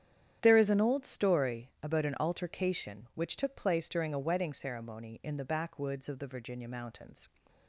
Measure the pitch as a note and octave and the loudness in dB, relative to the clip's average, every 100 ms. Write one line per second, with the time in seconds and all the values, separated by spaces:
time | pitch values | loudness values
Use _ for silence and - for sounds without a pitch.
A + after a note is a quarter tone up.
0 | _ _ _ _ A3+ A3+ G3+ G3+ A3 C#4 | _ _ _ _ 8 8 8 4 4 2
1 | - - G3 E3+ C3 A#2 B2+ _ D3+ D#3 | 0 2 4 4 2 -2 -10 _ -2 0
2 | D3 - D#3+ - - - F#3 F3+ - G#2 | 0 0 -2 -2 -6 -2 -2 0 -6 -12
3 | A#2 - E3 - C#4 - G3+ E3+ - E3+ | -12 -6 -4 0 -2 0 0 2 0 -2
4 | D#3+ C#3+ C#3+ F3+ E3+ C#3+ C#3 A#2+ A#2 A2 | -2 -2 0 0 0 -4 -6 -6 -8 -10
5 | A2+ A2+ D#3 D3 C3 D#3 E3 - C#3 C#3 | -10 -10 -6 -4 -2 -2 -2 -4 -4 -4
6 | C#3 C3+ C3+ B2+ A#2 B2 A#2+ B2 A#2+ - | -6 -8 -8 -8 -8 -8 -6 -8 -8 -12
7 | - - - _ _ _ | -16 -14 -14 _ _ _